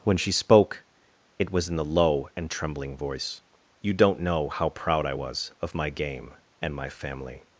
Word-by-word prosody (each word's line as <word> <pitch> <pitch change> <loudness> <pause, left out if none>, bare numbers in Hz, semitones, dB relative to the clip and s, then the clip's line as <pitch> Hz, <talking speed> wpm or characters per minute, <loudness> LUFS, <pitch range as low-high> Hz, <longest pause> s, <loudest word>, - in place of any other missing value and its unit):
When 100 -4 +4
she 95 +4 0
spoke 105 +2 +6 0.5
it - - -1
was 90 -2 0
in 85 - -3
the 80 -1 -1
low 75 -3 +3
and 80 -2 -6
trembling 70 -3 -5
voice. 70 -2 -5 0.4
'You 105 -1 0
don't 95 -1 +5
know 85 -5 0
how - - -1
proud 75 -1 0
I 70 - -2
was 70 -1 -5
of - - -5
my - - -1
game 65 -3 -7 0.3
and 80 -3 -4
my 70 -1 -7
family. 65 -1 -10
75 Hz, 190 wpm, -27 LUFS, 70-85 Hz, 0.5 s, spoke